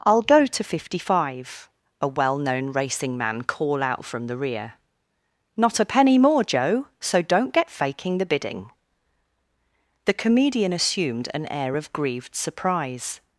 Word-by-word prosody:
"I'll 220 +3 +5
go 295 +4 +7
to 230 -4 -3
fifty 180 -2 -6
five," 150 -9 -2 0.3
a 140 - +1
well 135 -1 0
known 135 -1 -2
racing 135 -1 -2
man 115 0 -3
call 145 +1 -2
out 130 -2 -2
from 120 -1 -8
the 120 0 -6
rear. 115 -5 -5 0.8
"Not 230 0 +2
a 215 - +4
penny 265 +4 +5
more, 275 0 +6
Joe, 250 +5 0
so 185 -3 +2
don't 180 +9 +1
get 335 +1 +3
faking 145 +6 -3
the 190 - -1
bidding." 140 - -4 1.3
The 200 - +4
comedian 230 -3 +2
assumed 155 - 0
an 150 +2 -5
air 140 -1 -4
of 150 0 -6
grieved 125 -4 -5
surprise. 160 -7 -3
150 Hz, 150 wpm, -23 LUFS, 130-210 Hz, 1.3 s, go